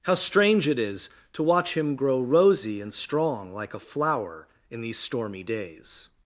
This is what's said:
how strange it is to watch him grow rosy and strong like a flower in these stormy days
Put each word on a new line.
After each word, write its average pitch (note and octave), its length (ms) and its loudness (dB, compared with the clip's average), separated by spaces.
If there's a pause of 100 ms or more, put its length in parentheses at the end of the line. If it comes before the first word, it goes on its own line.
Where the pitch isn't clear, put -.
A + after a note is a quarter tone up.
how F3+ 120 4
strange G3+ 520 4
it C#3+ 120 0
is G2+ 300 -4 (240)
to D#3+ 100 -4
watch E3+ 340 2
him D3+ 180 0
grow C3 240 0
rosy B2+ 640 4
and G#2 120 -10
strong C3 600 -4
like G#2 200 -10
a G#2 60 -10
flower A2+ 680 -4 (220)
in A#2 120 -10
these A2+ 160 -4
stormy G#2 460 -4
days F#2 680 -8 (160)